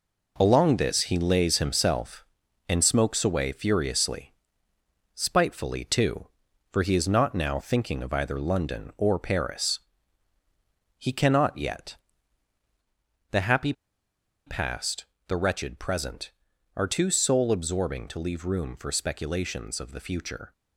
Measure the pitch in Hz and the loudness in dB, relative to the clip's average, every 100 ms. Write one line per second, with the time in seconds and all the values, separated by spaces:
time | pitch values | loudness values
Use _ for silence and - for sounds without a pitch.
0 | _ _ _ - 101 127 170 104 69 - | _ _ _ 2 6 6 6 4 2 0
1 | - 90 87 92 85 - 73 - 98 65 | 0 0 4 4 4 0 0 0 0 0
2 | - - _ _ _ _ - 87 - 120 | -4 -16 _ _ _ _ -2 2 4 4
3 | 110 - 110 78 67 67 104 101 69 - | 2 2 0 0 -2 -2 0 2 2 -2
4 | - 64 - _ _ _ _ _ _ _ | -2 -4 -12 _ _ _ _ _ _ _
5 | _ - - 180 175 - 65 64 - - | _ -8 0 2 2 -2 -6 -6 -2 2
6 | 101 57 - _ _ _ _ 98 92 92 | 2 0 -12 _ _ _ _ 0 2 2
7 | 85 107 139 87 73 69 - 123 117 69 | 4 2 2 0 -2 -2 0 -2 0 -6
8 | 64 71 69 69 76 92 73 58 53 - | -2 -2 -2 -2 0 0 0 -4 -10 0
9 | 104 92 - 92 64 - - - _ _ | 0 2 0 -2 -2 -4 -4 -4 _ _
10 | _ _ _ _ _ _ _ _ _ _ | _ _ _ _ _ _ _ _ _ _
11 | - - 143 139 147 - - - - - | -4 2 4 4 2 -2 -6 -6 -14 -20
12 | _ _ _ _ _ _ _ _ _ _ | _ _ _ _ _ _ _ _ _ _
13 | _ _ _ 101 95 131 143 - _ _ | _ _ _ -2 2 0 0 -6 _ _
14 | _ _ _ _ _ - 69 62 - - | _ _ _ _ _ -6 -4 -4 -6 -8
15 | - _ - 90 95 - 67 60 - 90 | -14 _ -6 -2 0 -2 -8 -8 -4 -4
16 | 71 - - _ _ _ _ - 98 - | -4 -10 -16 _ _ _ _ -4 -2 0
17 | 190 - - 131 120 101 82 90 87 65 | 0 2 2 2 4 0 0 -2 -2 -4
18 | 57 82 85 85 87 95 69 64 73 - | -8 -6 -4 -4 -2 -2 -2 -8 -6 -4
19 | 78 - 76 87 90 - 55 - 65 - | -4 -6 -4 -2 -4 -6 -8 -10 -10 -12
20 | - 87 - - - _ _ | -6 -6 -6 -12 -14 _ _